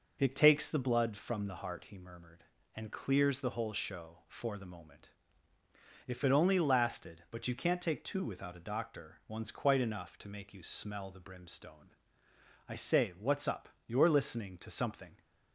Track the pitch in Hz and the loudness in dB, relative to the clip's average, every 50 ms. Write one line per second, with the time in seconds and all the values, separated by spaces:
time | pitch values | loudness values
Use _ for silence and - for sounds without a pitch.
0 | _ _ _ - 139 131 - - 151 151 151 147 - - - 143 123 127 117 117 | _ _ _ 0 0 0 4 8 8 8 8 8 0 0 0 0 2 2 4 4
1 | 117 117 104 - - - 117 104 104 101 92 - - 92 87 82 - - 101 95 | 2 2 -2 -8 -4 -4 -2 -2 -2 -4 -4 -6 -6 -6 -6 -8 -10 -14 -14 -14
2 | 90 92 87 87 85 82 85 85 - _ _ _ _ _ _ 113 110 107 - - | -12 -12 -14 -14 -16 -18 -20 -20 -20 _ _ _ _ _ _ -10 -8 -8 -8 -8
3 | - - 135 143 143 139 131 - - 123 - 120 113 110 101 - - - 101 87 | 0 4 4 6 6 4 2 0 -2 -2 0 0 -2 -2 -2 -4 -4 -4 -6 -8
4 | 82 80 85 - _ _ - - - 117 104 101 95 90 90 85 82 78 71 73 | -10 -12 -16 -20 _ _ -12 -4 -4 -4 -4 -4 -8 -10 -10 -12 -14 -16 -20 -20
5 | - - _ _ _ _ _ _ _ _ _ _ _ _ _ - - - - - | -20 -20 _ _ _ _ _ _ _ _ _ _ _ _ _ -20 -20 -20 -20 -16
6 | - - 123 - - 131 135 147 170 190 190 185 165 139 131 123 120 120 - - | -8 -8 -4 0 2 4 6 6 6 4 4 4 4 4 4 4 4 2 0 -6
7 | - 90 82 - - _ - 120 - - 120 - - 170 180 180 - 170 151 - | -10 -14 -16 -16 -16 _ -10 -4 -2 -2 -2 0 0 0 0 0 0 -2 -2 -2
8 | _ - - 190 190 120 92 - 98 90 - 87 82 104 104 110 110 - - 85 | _ -6 -4 -2 -2 -2 -4 -6 -8 -10 -10 -10 -8 -4 -4 -4 -4 -6 -10 -14
9 | 80 80 - - _ - 110 110 110 - - - - 143 139 135 123 113 107 98 | -14 -14 -18 -20 _ -8 -6 -6 -6 -6 -8 0 2 4 4 4 2 0 -2 -4
10 | 87 - - _ - 101 101 101 98 - - 98 80 - - - - 104 104 101 | -8 -10 -12 _ -12 -10 -10 -10 -12 -12 -14 -12 -10 -8 -6 -6 -4 -4 -4 -4
11 | 98 98 90 95 85 - 95 90 90 90 - - - 82 78 78 - 92 _ _ | -6 -8 -10 -12 -14 -14 -14 -14 -12 -12 -12 -12 -12 -14 -16 -18 -20 -20 _ _
12 | _ _ _ _ _ _ _ _ - - - _ _ - 113 - - - 160 147 | _ _ _ _ _ _ _ _ -20 -20 -20 _ _ -10 -8 -6 0 2 4 4
13 | 123 98 87 87 101 127 143 - - 131 - - - - _ _ _ - 113 131 | 4 2 -2 -4 0 0 0 2 0 -2 -2 -4 -8 -18 _ _ _ -2 4 6
14 | 156 175 151 143 123 - - 120 104 95 92 87 - 104 - - 131 113 - - | 6 8 6 4 4 2 -4 -4 -4 -6 -10 -12 -10 -6 -2 -2 -2 -2 -4 -8
15 | 92 87 95 - _ _ _ _ _ _ | -16 -18 -18 -20 _ _ _ _ _ _